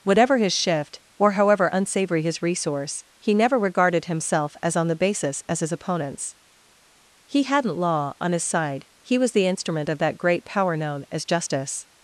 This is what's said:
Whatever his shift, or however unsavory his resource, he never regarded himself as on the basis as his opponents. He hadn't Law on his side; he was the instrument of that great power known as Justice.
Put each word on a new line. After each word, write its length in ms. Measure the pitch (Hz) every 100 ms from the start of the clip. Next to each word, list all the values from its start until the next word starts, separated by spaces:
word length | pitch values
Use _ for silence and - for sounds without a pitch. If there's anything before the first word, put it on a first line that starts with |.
Whatever 340 | 196 196 254 269
his 160 | 196
shift, 480 | - - 156 143 - _ _
or 140 | 208
however 380 | 196 202 202 180
unsavory 500 | 190 196 196 190 165
his 200 | 160 160
resource, 640 | 170 180 165 143 143 - - _
he 140 | -
never 260 | 208 240 262
regarded 460 | 196 185 180 170 170
himself 500 | 160 - 165 147 -
as 120 | 170 170
on 120 | 165
the 80 | 160
basis 480 | 185 208 143 139 -
as 120 | 165
his 120 | 156
opponents. 640 | 170 - 175 143 - - - _ _ _ _ _ _ _ _ _
He 180 | 285
hadn't 320 | 262 285 233 160
Law 380 | 175 156 143 -
on 120 | 175
his 120 | 175
side; 420 | - 175 151 139 - _
he 160 | - 254
was 160 | 254
the 120 | 214 185
instrument 440 | 185 - 160 151
of 80 | 147
that 200 | 156 -
great 280 | 175 175 -
power 320 | 208 190 160
known 280 | 151 143 143
as 140 | 160 -
Justice. 600 | 170 - 139 139 - - _